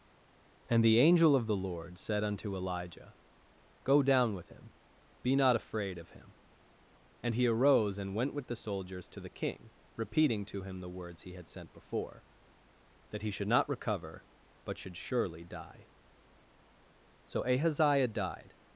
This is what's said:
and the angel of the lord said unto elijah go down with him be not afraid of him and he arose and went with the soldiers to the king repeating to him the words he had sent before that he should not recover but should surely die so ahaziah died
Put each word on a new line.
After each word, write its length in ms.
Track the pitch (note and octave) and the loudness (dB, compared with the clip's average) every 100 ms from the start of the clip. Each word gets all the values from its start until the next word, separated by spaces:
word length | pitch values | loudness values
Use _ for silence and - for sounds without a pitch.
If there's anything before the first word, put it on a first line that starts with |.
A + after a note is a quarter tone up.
| _ _ _ _ _ _ - | _ _ _ _ _ _ 0
and 140 | A#2 | 4
the 160 | A2+ A2 | 6 8
angel 380 | D3 F3 E3 C#3 | 6 6 6 4
of 100 | A2 | 2
the 100 | G2 | 0
lord 400 | F#2 E2+ E2 F2 | -2 -6 -8 -10
said 280 | - G#2 | -2 0
unto 320 | G#2 G#2 G#2 F#2+ | 0 -2 -4 -4
elijah 580 | F#2 F2+ F2+ - D2 - _ _ _ _ _ _ | -4 -4 -6 -12 -20 -20 _ _ _ _ _ _
go 180 | - C#3+ | 4 4
down 320 | C3+ C3 A#2 | 6 4 2
with 140 | G2 - | 0 -8
him 240 | - G#2+ - _ _ _ _ | -16 -20 -20 _ _ _ _
be 140 | B2+ C3+ | 0 4
not 180 | C3 | 4
afraid 420 | A#2 - A2 G2 F2 | 2 0 -4 -4 -6
of 140 | E2+ | -12
him 240 | - - - - _ _ _ _ _ _ _ | -16 -20 -20 -20 _ _ _ _ _ _ _
and 140 | A#2 A2+ | -4 2
he 100 | B2 | 2
arose 520 | A2+ C#3 C3 G#2 G2 | 4 4 4 2 -2
and 180 | G2 G2 | -4 -2
went 180 | C3+ | -2
with 140 | C#3+ C3 | -4 -6
the 80 | A#2+ | -8
soldiers 520 | - G2 F#2 F#2 - | -4 -4 -4 -10 -10
to 100 | - | -10
the 80 | F#2 | -12
king 420 | - D3+ - A2+ - - | -6 -6 -6 -16 -20 -16
repeating 500 | - A2 - D3+ G#2+ G2+ | -8 -2 2 2 2 -4
to 160 | G2+ | -8
him 180 | F#2 F#2 | -8 -8
the 100 | F2+ | -8
words 320 | F#2 F2 F2 | -8 -10 -12
he 120 | F#2 | -12
had 120 | F2+ E2+ | -12 -12
sent 260 | F#2 E2+ | -14 -14
before 520 | G2 - A2+ F2+ - - - _ _ _ _ _ _ _ | -16 -6 -4 -4 -10 -20 -20 _ _ _ _ _ _ _
that 120 | G2+ | -6
he 80 | G#2+ | -6
should 180 | - G2+ | -4 2
not 200 | B2 D3 | 2 2
recover 580 | C3 - G2 E2 F2 - _ _ _ | -4 -2 -4 -6 -14 -18 _ _ _
but 120 | - G2 | -8 -8
should 200 | F#2+ F2 | -8 -12
surely 480 | - B2+ G2 E2 | -4 -2 -2 -4
die 440 | F2 E2+ E2 G#2 - _ _ - _ - _ _ _ _ _ _ _ _ | -10 -10 -12 -18 -20 _ _ -20 _ -20 _ _ _ _ _ _ _ _
so 200 | - G#2+ | -8 -6
ahaziah 640 | B2 B2+ E3 D3+ D3+ C#3+ B2+ | 0 0 0 2 2 2 0
died 480 | G#2+ F#2 - - - _ | -2 -4 -6 -16 -20 _